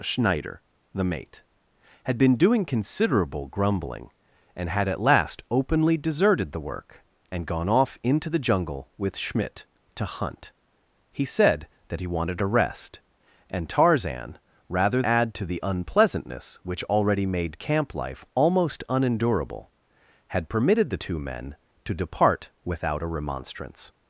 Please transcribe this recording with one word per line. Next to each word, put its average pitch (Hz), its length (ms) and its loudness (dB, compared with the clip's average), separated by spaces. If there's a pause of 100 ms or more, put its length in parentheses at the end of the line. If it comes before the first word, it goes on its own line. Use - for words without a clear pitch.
Schneider, 87 580 0 (320)
the 95 100 -2
mate, 85 400 -4 (600)
had 123 120 -2
been 131 180 6
doing 202 300 4
considerable 101 840 0
grumbling, 73 600 -2 (460)
and 87 140 -4
had 98 180 0
at 95 140 -2
last 117 480 2
openly 156 480 2
deserted 151 540 2
the 85 80 -6
work 69 440 -10 (280)
and 85 160 -4
gone 85 220 -2
off 127 340 2
into 147 260 2
the 160 100 -2
jungle 87 580 0
with 98 180 -2
Schmidt - 500 -4 (300)
to - 80 -4
hunt. - 480 -8 (640)
He 139 100 -2
said 120 440 2 (200)
that 80 140 -6
he 90 60 -4
wanted 85 340 -2
a 101 40 2
rest, 101 540 -2 (500)
and 85 200 -4
Tarzan, 90 680 2 (300)
rather 98 340 2
add 117 340 2
to 98 100 -4
the 85 160 -4
unpleasantness 92 1040 0
which 90 220 -6
already 101 420 2
made 87 320 -2
camp 151 340 -2
life 65 400 -8
almost 170 560 2
unendurable, 117 800 0 (580)
had 87 220 -4
permitted 160 400 2
the 95 80 -2
two 82 240 -4
men 67 380 -8 (260)
to 98 120 -4
depart 90 560 0 (120)
without 80 400 -2
a 85 40 -4
remonstrance. 71 840 -8 (200)